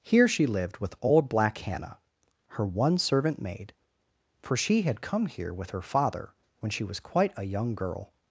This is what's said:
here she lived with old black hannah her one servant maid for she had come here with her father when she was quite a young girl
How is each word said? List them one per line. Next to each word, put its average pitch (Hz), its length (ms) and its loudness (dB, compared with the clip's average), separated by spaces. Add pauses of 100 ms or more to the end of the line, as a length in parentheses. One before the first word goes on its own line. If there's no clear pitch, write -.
here 240 260 6
she 160 200 2
lived 98 320 -2
with - 220 -4
old 143 280 4
black 107 300 4
hannah - 380 -8 (500)
her - 180 -2
one 117 320 2
servant 143 420 0
maid 95 340 -10 (680)
for - 160 -2
she 220 240 0
had 147 180 -2
come 214 280 -2
here 87 260 -6
with 92 160 -8
her 92 120 -6
father 104 520 -2 (260)
when 110 120 -4
she 110 120 -6
was 98 160 -8
quite 185 380 0
a 98 60 -6
young 101 320 -2
girl 92 360 -6 (200)